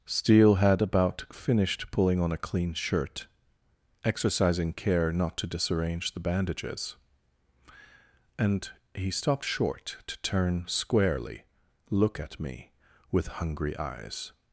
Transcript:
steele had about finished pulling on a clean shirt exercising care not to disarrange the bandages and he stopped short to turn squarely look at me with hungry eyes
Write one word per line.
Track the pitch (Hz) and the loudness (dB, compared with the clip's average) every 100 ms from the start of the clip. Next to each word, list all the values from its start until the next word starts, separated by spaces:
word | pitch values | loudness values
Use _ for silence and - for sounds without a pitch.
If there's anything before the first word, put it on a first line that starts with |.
steele | - - - 110 107 | -6 -2 6 8 8
had | 95 101 95 | 8 4 4
about | 104 95 92 - - | 2 2 2 -2 -16
finished | - - 113 95 - - | -8 0 2 0 -2 -4
pulling | - 92 90 | 2 2 4
on | 85 | 0
a | 82 | -2
clean | - 90 87 | -4 -2 -2
shirt | 82 - 87 67 - - _ _ _ _ _ _ _ | -4 -2 -2 -2 -10 -16 _ _ _ _ _ _ _
exercising | 113 - 110 - 92 87 82 | -4 0 -2 2 2 2 -2
care | - 107 87 82 | -2 0 2 2
not | 85 85 - | 0 -2 -4
to | 85 | -8
disarrange | 82 - 82 82 85 - | -6 -2 -2 -2 -4 -6
the | - | -6
bandages | 85 90 90 80 - - - - _ _ _ _ _ _ - - - - _ _ _ - | -2 -2 -2 -4 -8 -8 -10 -14 _ _ _ _ _ _ -20 -20 -20 -20 _ _ _ -2
and | 107 98 - - _ | 0 0 -4 -18 _
he | - 95 | -6 -4
stopped | - - 139 | -2 -2 -2
short | - - 95 - - - - | -4 -2 -2 -2 -12 -14 -14
to | - | -10
turn | - 95 90 87 87 | -2 0 2 0 -2
squarely | - - 113 95 69 58 53 _ _ _ _ _ | -6 0 2 2 0 -6 -14 _ _ _ _ _
look | 98 104 - | 0 2 0
at | - - | -12 -8
me | 73 64 - _ _ _ _ | -8 -8 -16 _ _ _ _
with | 92 - | -2 -2
hungry | - 82 76 76 - | -6 -4 -2 -4 -4
eyes | 73 62 53 - - _ _ | -8 -8 -12 -12 -14 _ _